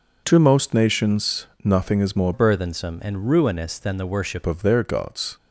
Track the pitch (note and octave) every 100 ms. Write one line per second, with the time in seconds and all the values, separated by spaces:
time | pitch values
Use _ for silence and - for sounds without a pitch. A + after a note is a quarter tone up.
0 | _ _ - E3+ D3 C#3 - A2+ A2 -
1 | G#2+ G#2 - - - _ G#2 F#2+ - G2+
2 | G2 G2 F2+ F2 A2+ G2 F2+ E2 F2 E2
3 | G#2 G2 G#2+ E3 C3+ E2+ D#2+ - G#2 F#2+
4 | F#2 G2+ F#2 F2 F2+ E2+ G2+ A#2+ - -
5 | G1+ - - - _